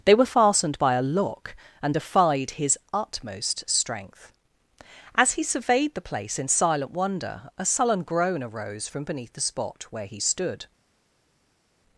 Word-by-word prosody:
They 200 +2 +10
were 260 +4 +5
fastened 205 - +4
by 125 - +3
a 125 - 0
lock, 180 +9 -3 0.3
and 145 0 0
defied 155 -3 +2
his 145 -3 +1
utmost 205 +2 -4
strength. - - -1 0.9
As 245 +2 +6
he 325 - -3
surveyed 290 -1 +1
the 185 - -8
place 105 +5 -6
in 135 -1 -6
silent 150 -5 +3
wonder, 185 0 -5
a 185 - -7
sullen 225 -4 +2
groan 170 -2 -1
arose 105 -2 -8
from 145 0 -9
beneath 135 -9 -9
the - - -15
spot - - -4
where - - -9
he - - -14
stood. - - -1
175 Hz, 150 wpm, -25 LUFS, 135-205 Hz, 0.9 s, They